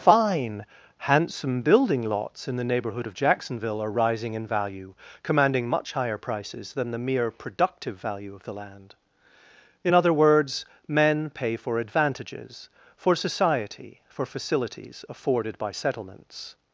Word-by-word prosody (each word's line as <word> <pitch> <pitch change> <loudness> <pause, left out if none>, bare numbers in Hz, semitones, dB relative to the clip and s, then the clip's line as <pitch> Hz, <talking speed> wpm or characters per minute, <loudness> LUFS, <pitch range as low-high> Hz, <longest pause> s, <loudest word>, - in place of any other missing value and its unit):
Fine, 150 - +5 0.3
handsome 140 -3 +1
building 140 - +5
lots 105 0 -5
in 130 - -3
the 125 - -3
neighborhood 120 -1 -2
of 110 - -9
Jacksonville 115 -2 0
are 105 0 -3
rising 115 0 0
in 110 0 -6
value, 95 -3 -4 0.3
commanding 135 -5 +3
much - - -2
higher 120 -6 -2
prices 105 0 -8
than 125 -3 -3
the 115 - -5
mere 125 -1 0
productive 145 - -3
value 100 -1 -7
of 100 - -19
the - - -9
land. 100 -1 -15 0.9
In 175 - +3
other 175 -1 +6
words, 150 -3 +5 0.2
men 150 0 +3
pay 115 -4 -3
for 115 0 -3
advantages, 135 +4 -3 0.3
for - - +3
society, - - -1
for - - -5
facilities - - -5
afforded 115 -6 -2
by - - -4
settlements. - - -7
120 Hz, 140 wpm, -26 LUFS, 110-145 Hz, 0.9 s, other